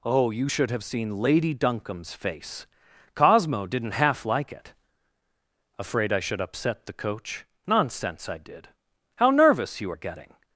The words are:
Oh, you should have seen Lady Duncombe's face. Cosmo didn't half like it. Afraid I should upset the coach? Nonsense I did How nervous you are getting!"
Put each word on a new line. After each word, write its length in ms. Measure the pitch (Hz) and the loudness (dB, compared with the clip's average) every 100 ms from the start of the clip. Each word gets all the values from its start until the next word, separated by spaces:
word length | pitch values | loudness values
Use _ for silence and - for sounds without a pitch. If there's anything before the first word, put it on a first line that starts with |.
Oh, 280 | 120 135 120 | 2 4 2
you 180 | 110 139 | 0 -2
should 240 | - 127 | 0 0
have 120 | 120 | -2
seen 340 | - 123 110 101 | -4 -4 -4 0
Lady 360 | 120 160 160 | 4 4 2
Duncombe's 600 | 139 127 117 - 90 85 | 0 0 0 -6 -10 -10
face. 540 | - 98 78 - - - _ _ _ _ | -6 -6 -6 -12 -16 -18 _ _ _ _
Cosmo 520 | - 147 226 160 113 95 | 4 6 6 2 -2 -2
didn't 260 | 123 113 | -4 -4
half 320 | 113 147 135 | 2 2 2
like 280 | 113 127 147 | -2 -2 -4
it. 200 | - - _ _ _ _ _ _ _ _ _ _ - | -14 -18 _ _ _ _ _ _ _ _ _ _ -14
Afraid 360 | 98 120 107 | -4 -2 0
I 60 | 101 | 0
should 220 | - 101 | -2 -4
upset 460 | 92 - 123 113 - | -6 -4 -4 -4 -12
the 60 | |
coach? 520 | - 110 107 - - - _ - | -8 -6 -6 -10 -14 -16 _ 0
Nonsense 600 | 220 135 - 98 82 - | 0 0 -4 -8 -8 -10
I 100 | 82 | -10
did 300 | 78 82 - _ _ _ _ - | -12 -18 -18 _ _ _ _ 2
How 120 | 254 | 4
nervous 520 | 277 311 165 98 - | 8 6 6 -2 -4
you 100 | 98 | -6
are 80 | 82 | -6
getting!" 400 | 95 87 - _ _ | -10 -12 -18 _ _